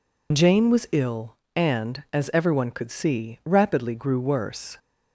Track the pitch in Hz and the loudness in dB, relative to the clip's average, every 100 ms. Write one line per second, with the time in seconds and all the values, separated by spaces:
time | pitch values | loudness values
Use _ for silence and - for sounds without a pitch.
0 | _ _ _ 143 175 196 233 233 - 151 | _ _ _ 4 6 6 4 2 2 -2
1 | 127 113 120 _ _ - 170 117 113 127 | -2 -4 -10 _ _ -2 0 0 -2 -8
2 | - 147 135 165 170 143 120 - 120 - | -6 -4 0 0 2 0 -2 -6 -10 -4
3 | 165 120 113 113 - 196 208 143 120 117 | -2 -2 -6 -10 2 2 4 0 -2 -4
4 | 135 127 127 139 101 - - - _ _ | -2 0 0 -2 -4 -8 -14 -16 _ _
5 | _ | _